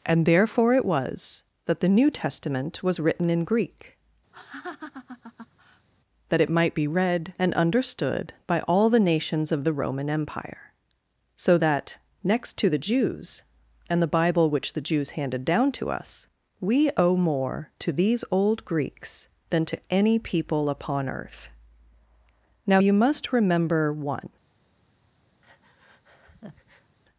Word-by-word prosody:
And 165 0 +3
therefore 220 +7 +4
it 265 - +3
was - - -3 0.2
that 170 -2 -1
the 180 - +2
New 235 +9 +6
Testament 145 - -5
was 185 -2 0
written 165 +2 0
in 170 0 +1
Greek, 225 +7 -3 2.3
that 165 -2 +3
it 155 - +2
might 170 0 +2
be 150 -2 -1
read 175 +1 -1
and 185 -1 +1
understood 245 +10 0
by 170 -3 0
all 200 +6 +3
the 240 0 +5
nations 160 -3 0
of 145 -4 -1
the 160 - +1
Roman 140 +1 -4
empire; 150 -1 -7 0.6
so 175 -2 +4
that, 155 -4 -1 0.2
next 210 +6 -1
to 195 - +3
the 150 - +1
Jews, 225 - -2 0.5
and 170 0 +1
the 170 - +2
Bible 165 0 +3
which 145 -2 -2
the 155 - -4
Jews 145 -1 -2
handed 130 -4 -5
down 245 +12 +3
to - - -5
us, - - -8 0.3
we 260 +10 +2
owe 180 +1 +4
more 155 -4 -2
to 170 - -1
these 210 - +1
old 200 +4 +1
Greeks 160 -5 -5 0.2
than 165 -1 +1
to - - -4
any 215 +5 +3
people 155 -6 -2
upon 140 -1 -4
earth. - - -10 1.2
Now 195 -1 +5
you 200 +1 +5
must 255 +8 +2
remember 170 -8 +2
one 145 -2 -7
170 Hz, 135 wpm, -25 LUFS, 155-195 Hz, 2.3 s, New